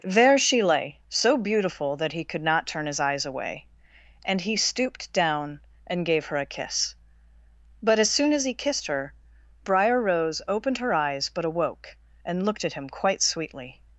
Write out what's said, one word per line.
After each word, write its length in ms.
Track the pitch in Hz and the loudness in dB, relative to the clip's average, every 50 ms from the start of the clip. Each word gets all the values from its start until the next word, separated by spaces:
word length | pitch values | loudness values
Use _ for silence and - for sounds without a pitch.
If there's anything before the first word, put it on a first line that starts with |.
| - | -4
There 360 | 185 185 220 240 262 277 269 | 4 6 8 8 8 8 6
she 240 | - - 269 240 208 | 4 4 4 4 4
lay, 360 | 175 156 139 - 143 - - - - | 4 4 2 2 -4 -12 -18 -18 -6
so 280 | - - - 226 294 | -4 2 2 4 2
beautiful 580 | 262 202 202 220 214 190 175 - - 147 139 143 | 2 0 0 0 2 0 0 -2 -2 -4 -4 -2
that 160 | 143 160 151 147 | -2 -4 -4 -4
he 100 | 165 160 | -6 -8
could 180 | - - 165 | -6 -6 -2
not 240 | 151 160 160 - - | 0 2 2 2 0
turn 220 | - - 160 151 | -4 -6 -6 -4
his 120 | 147 143 143 | -4 -2 -2
eyes 240 | 143 139 143 139 139 | 0 0 0 -2 -4
away; 440 | 143 127 131 - - - - - - - _ - _ - - - - - - - | -6 -6 -6 -6 -6 -8 -10 -14 -20 -20 _ -20 _ -20 -20 -20 -20 -20 -10 -4
and 160 | - 190 190 | -2 -2 -2
he 160 | 170 208 220 | -2 -2 -2
stooped 560 | 202 - - - - 254 254 - - - - - | -2 -2 -2 -2 -2 -2 -2 -4 -10 -18 -4 0
down 480 | 190 170 160 151 147 147 147 147 147 - - - - - | 0 2 2 0 -2 -4 -6 -10 -14 -18 -20 -20 -20 -8
and 220 | - 180 180 170 | -6 -4 -2 0
gave 180 | 165 160 156 - | 0 0 0 0
her 120 | - 156 | -2 -4
a 80 | 143 139 | -4 -4
kiss. 480 | - - - - - - - - - - _ - - - _ - _ - - - - - _ - - - - - | -6 -8 -10 -8 -6 -4 -4 -4 -4 -6 _ -20 -20 -20 _ -20 _ -20 -20 -20 -20 -20 _ -20 -20 -18 -2 2
But 160 | 220 220 214 | 2 4 4
as 100 | 214 214 | 4 2
soon 240 | - - 285 302 294 | 2 2 2 2 2
as 100 | 285 262 | 2 0
he 120 | 262 247 | -2 -4
kissed 320 | - - 285 277 - - | -2 -4 -2 -2 -2 -4
her, 260 | - 147 135 135 143 - - - - - - - - - - - | -4 -4 -4 -4 -8 -14 -20 -20 -20 -20 -20 -20 -20 -20 -14 -2
Briar 380 | - 190 185 202 233 247 254 | 0 2 4 4 4 2 2
rose 400 | 233 196 180 165 160 160 156 - - | 2 2 2 2 0 -2 -4 -6 -4
opened 320 | - 202 220 - 269 262 233 | -4 -4 -2 -2 -2 -4 -2
her 120 | 247 247 | -2 0
eyes 380 | 190 156 147 143 139 139 - - | 0 0 0 0 -2 -4 -6 -6
but 160 | - - 170 | -4 -4 -4
awoke, 520 | 160 160 170 160 131 95 - - - - _ _ - - - - | -2 0 0 -2 -2 -4 -8 -18 -20 -20 _ _ -20 -20 -12 -8
and 220 | - 175 180 185 | -4 -4 0 0
looked 180 | 214 214 - - | -2 -2 -2 -6
at 100 | 160 - | -6 -6
him 140 | 147 139 135 | -6 -12 -12
quite 320 | - - - 196 196 - | -8 -2 0 0 0 2
sweetly. 600 | - - - 165 160 - - 139 123 131 - - - - - | -2 -2 -2 -4 -8 -8 -10 -16 -16 -16 -18 -20 -20 -20 -20